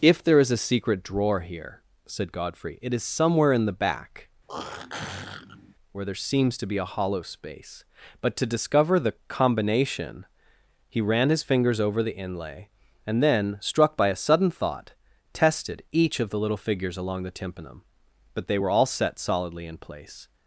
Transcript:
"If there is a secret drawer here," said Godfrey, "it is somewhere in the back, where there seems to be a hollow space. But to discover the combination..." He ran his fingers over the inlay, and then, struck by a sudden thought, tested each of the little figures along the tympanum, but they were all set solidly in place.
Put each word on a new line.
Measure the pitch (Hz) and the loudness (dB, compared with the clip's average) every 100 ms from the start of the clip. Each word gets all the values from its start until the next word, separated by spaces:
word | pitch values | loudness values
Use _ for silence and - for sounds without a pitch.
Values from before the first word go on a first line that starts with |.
"If | 151 170 | 6 4
there | - 151 | 6 6
is | 131 | 6
a | 120 | 0
secret | - 120 - 98 | 0 0 0 -2
drawer | - 98 104 98 | -2 -2 0 0
here," | 85 82 - - _ _ - | -4 -12 -12 -18 _ _ -14
said | - 92 | -6 -6
Godfrey, | 90 87 - 82 - | -4 -6 -6 -12 -8
"it | 127 | -4
is | 120 | -4
somewhere | - - 160 165 147 | -4 0 2 4 4
in | 127 107 | 4 2
the | 92 | 0
back, | 98 71 - - - _ _ - - - - - - 92 95 - - - - - _ | -2 -2 -10 -20 -20 _ _ -12 -10 -12 -12 -10 -10 -10 -12 -14 -18 -20 -20 -20 _
where | 98 | -8
there | 101 | -6
seems | 95 - 139 131 - | -6 -2 2 2 -2
to | 101 | -4
be | 98 | -4
a | |
hollow | 92 - 98 95 | -4 -2 0 -2
space. | - - 80 69 - - _ _ - - | -6 -14 -14 -14 -18 -20 _ _ -20 -6
But | 120 - | -4 -2
to | 120 | -2
discover | 117 - 147 156 180 | -2 2 2 4 2
the | 117 - _ | 2 -2 _
combination..." | - 131 110 104 113 135 - 82 - - _ _ _ _ _ _ | 2 2 4 2 2 0 -4 -10 -12 -18 _ _ _ _ _ _
He | 117 | -2
ran | 104 113 135 | 0 2 2
his | 160 | 2
fingers | - 131 123 110 | 2 2 4 2
over | 104 104 | 0 0
the | 110 | -2
inlay, | - 92 90 80 76 98 _ _ _ | -4 -8 -8 -10 -12 -18 _ _ _
and | - 113 | -2 2
then, | 147 117 101 101 | 4 4 0 -4
struck | - - 151 - | -4 2 2 4
by | 101 | 0
a | 92 | 0
sudden | - 160 185 | 2 4 2
thought, | - 90 65 - _ _ _ _ | 0 -4 -4 -14 _ _ _ _
tested | - 160 - - 87 - | 2 2 2 -10 -12 -2
each | 160 165 - | 2 2 2
of | 107 | -2
the | 104 | -2
little | 107 107 | -2 -2
figures | - 98 92 92 | -2 -2 -2 -4
along | 92 92 | -6 -4
the | 90 | -6
tympanum, | - 92 82 73 62 _ _ _ _ _ | -8 -10 -10 -16 -16 _ _ _ _ _
but | - 95 | -10 -2
they | 101 | 0
were | 95 | 2
all | 104 | 4
set | - - 95 - | 4 2 -2 -2
solidly | - 90 90 85 | -2 -2 -2 -8
in | 82 82 | -10 -12
place. | - 76 - - - _ | -14 -16 -16 -20 -20 _